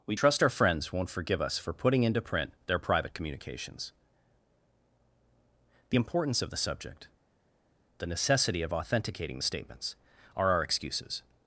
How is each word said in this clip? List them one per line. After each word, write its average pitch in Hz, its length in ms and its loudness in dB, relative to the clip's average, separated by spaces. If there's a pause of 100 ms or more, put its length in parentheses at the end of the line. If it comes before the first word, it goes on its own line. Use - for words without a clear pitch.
We 107 100 -2
trust 143 280 4
our 143 80 6
friends 85 440 2
won't 92 160 0
forgive 90 320 0
us - 180 -2
for - 140 -6
putting 127 300 4
into 113 180 2
print - 320 -2 (140)
their 90 120 2
private 85 340 2
communications. - 760 -10 (2000)
The - 80 4
importance 135 480 2
of 78 80 -4
the - 60 -8
subject, - 520 -6 (880)
the 87 80 -4
necessity 87 560 0
of 80 100 -2
authenticating 82 680 -2
the 69 60 -6
statements, - 540 -6 (400)
are 95 160 4
our 87 120 4
excuses. - 600 -6 (240)